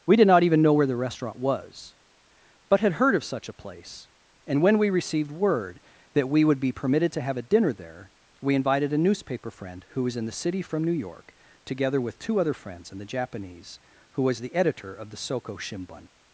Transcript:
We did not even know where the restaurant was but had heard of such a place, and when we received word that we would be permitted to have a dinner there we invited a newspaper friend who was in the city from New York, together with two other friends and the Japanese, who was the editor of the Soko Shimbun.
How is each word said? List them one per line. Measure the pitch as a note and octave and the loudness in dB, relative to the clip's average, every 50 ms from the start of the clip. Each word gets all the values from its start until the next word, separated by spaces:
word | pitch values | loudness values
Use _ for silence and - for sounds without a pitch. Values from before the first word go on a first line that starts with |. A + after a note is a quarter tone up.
| _ | _
We | - G#3+ | 6 6
did | A3+ A3 | 8 8
not | G3 F#3 F3 F3 | 8 8 6 6
even | F3 D#3+ D#3 | 6 4 6
know | D#3 D3+ D3 | 6 6 6
where | D3 D3 | 4 2
the | C3 B2+ | 2 0
restaurant | A#2+ B2+ B2+ - - C3 A2+ - | -4 -4 -6 -6 -8 -10 -10 -8
was | B2 B2 C3+ C3 G2 F2+ F2+ - - - - _ _ _ _ _ _ _ _ _ _ _ _ _ _ _ _ | -4 -2 -2 -2 -2 -6 -14 -18 -20 -20 -20 _ _ _ _ _ _ _ _ _ _ _ _ _ _ _ _
but | G3 F#3+ | 2 4
had | G#3 G3+ D#3+ | 4 0 2
heard | D3+ B3 C#4 A3+ | 2 2 2 2
of | D#3 - | 0 -2
such | - C#3 A2+ - - | -4 -10 -10 -10 -12
a | - | -16
place, | - - G2+ F2+ F2 - - - - - _ _ _ _ _ _ _ _ | -14 -14 -14 -14 -14 -18 -18 -20 -20 -20 _ _ _ _ _ _ _ _
and | E3+ C3+ C#3+ | -2 0 4
when | D#3+ G3 A3 | 4 4 4
we | G#3+ G#3+ G3+ | 4 2 2
received | F#3+ F3 - - - D#3 D3+ C#3+ | 2 0 -2 -2 -4 -4 -4 -4
word | D3 E3 G3+ G3+ E3 A#2+ G2+ F2+ F2+ - _ - - _ _ _ _ | -4 -2 0 0 0 0 -2 -6 -12 -16 _ -20 -20 _ _ _ _
that | D3 B2+ C3 | 0 0 2
we | D3 D#3 D#3 | 4 4 6
would | D#3 D3 C3 | 4 4 2
be | C3+ C3 | 0 -2
permitted | B2 - - C3 C3+ D#3 E3+ E3 | -2 -2 0 2 2 2 2 0
to | - D#3+ | -2 -4
have | B2+ C3+ C3 | -4 -4 -4
a | B2 | -6
dinner | A#2+ - G3 A3+ A3+ D#3 A2+ | -2 2 2 4 4 2 0
there | - F2 E2 D#2+ F2 G2 G2 _ _ _ _ _ _ | -4 -10 -16 -16 -18 -20 -20 _ _ _ _ _ _
we | - C#3 C#3 | 0 2 2
invited | C3+ C3 C3+ C3+ C#3 D3 C#3 D3 | 2 2 2 2 2 2 0 2
a | |
newspaper | D3+ E3 F#3+ G#3 - - - C3 - - A2+ | 2 2 2 0 0 -4 -10 -10 -10 -10 -12
friend | - - G2+ F#2 F2+ F#2 - _ | -12 -12 -14 -14 -14 -16 -18 _
who | - C3+ B2+ | -6 -2 -2
was | B2 A#2 | -2 -2
in | A#2+ A2 | -4 -6
the | A2 | -6
city | G#2+ - - F3 F3 F#3+ | -8 -4 -4 -4 -4 -4
from | E3+ - - D#3 D#3+ | -6 -4 -4 -2 -2
New | E3 | -2
York, | E3+ D#3 G#2 F2+ E2 - - - _ _ _ _ _ _ _ | -2 -2 -4 -8 -12 -16 -20 -20 _ _ _ _ _ _ _
together | - C3 C3 C3+ C3+ C3+ C#3 | -10 -4 -2 -2 0 0 0
with | B2 A#2 - _ | -2 -2 -8 _
two | - - A3+ G3+ | -4 -2 0 0
other | F3 D#3 C3 | 0 0 -2
friends | - - G#2 F2+ E2+ E2+ - | -6 -10 -16 -16 -16 -16 -14
and | F#2+ G2 | -12 -12
the | G#2 | -12
Japanese, | G2+ - B2+ B2+ - - A2 G2 F#2 F2+ E2+ F#2+ - - - _ _ _ _ _ _ | -8 -6 -6 -6 -6 -8 -12 -12 -12 -14 -18 -18 -20 -20 -20 _ _ _ _ _ _
who | _ - | _ 0
was | C3 C3 B2 G#2+ | 0 0 0 -2
the | A#2+ B2+ - | -6 -4 -2
editor | E3+ F#3 D#3+ - - - F#2+ F#2+ | 0 0 0 0 -2 -12 -14 -14
of | G2 A2 G#2 | -14 -14 -14
the | G#2+ | -12
Soko | - - - C#3 B2 - - G2+ | -14 -8 -6 -6 -6 -6 -8 -10
Shimbun. | F#2 - - A2 F#2+ F#2 - - F#2+ F2+ - _ _ _ _ | -10 -10 -10 -10 -10 -12 -12 -16 -20 -20 -20 _ _ _ _